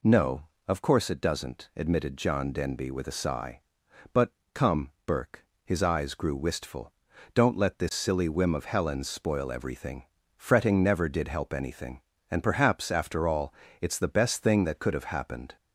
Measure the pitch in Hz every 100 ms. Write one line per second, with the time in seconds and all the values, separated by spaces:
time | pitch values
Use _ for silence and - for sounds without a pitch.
0 | 107 113 65 67 - _ - 95 - 131
1 | - 78 90 73 64 62 - - 80 85
2 | 73 67 92 71 69 71 69 65 65 67
3 | 65 - 78 64 64 62 _ _ _ -
4 | - 123 120 _ _ - 123 78 71 _
5 | - 71 62 - _ _ - 87 90 82
6 | 71 - 82 69 80 - - 67 58 _
7 | _ - - - 120 95 98 - 87 -
8 | - 92 85 78 90 76 - 104 82 67
9 | 67 - 87 71 67 62 65 60 71 65
10 | - _ _ _ - 120 110 98 92 90
11 | 82 76 71 80 71 71 67 - 64 64
12 | _ _ _ 87 107 90 139 - - 85
13 | - 82 82 78 71 - - _ 87 -
14 | 87 101 120 - 110 107 87 76 107 73
15 | - 76 64 62 64 - _